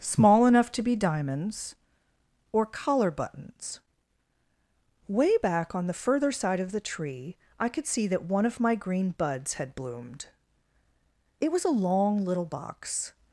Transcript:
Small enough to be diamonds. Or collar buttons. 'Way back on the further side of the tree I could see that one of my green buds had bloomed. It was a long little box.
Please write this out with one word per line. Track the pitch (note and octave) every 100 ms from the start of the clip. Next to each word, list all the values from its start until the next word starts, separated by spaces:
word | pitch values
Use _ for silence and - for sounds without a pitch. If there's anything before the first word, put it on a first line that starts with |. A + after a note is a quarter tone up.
Small | - - G#3+ G#3+ B3
enough | A#3+ A#3+
to | -
be | A#3
diamonds. | A#3 F#3+ D#3 C#3 C#3 F#3+ - - - _ _ _ _ _ _ _
Or | G#3+
collar | A3 - - C#4 G3
buttons. | D3 B2+ C#3+ - _ - - _ _ _ _ _ _ _ _ _ _ _ _ -
'Way | G3+ D#4+ A4+
back | G3+ E3+ E3
on | F#3 F3+
the |
further | F3+ - C#4 C#4+
side | B3+ G3 F#3
of | F#3
the | G#3
tree | - - D3+ B2+ C3+ - _ _
I | A#3+
could | D#4
see | D4 - G#3
that | F#3
one | E3 G3
of | A#3 -
my | A#3 A3+
green | F#3+ F#3 F#3+
buds | E3+ D#3 C3 C#3
had | - C3
bloomed. | C3+ B2+ A#2+ A#2+ C3+ - _ _ _ _ _ _ _ _ _ _ _
It | D#4+
was | F4
a | F4+
long | B3+ F#3 F#3+ G3+ G#3
little | F#3 F3+
box. | E3+ C#3+ - - - - - _ _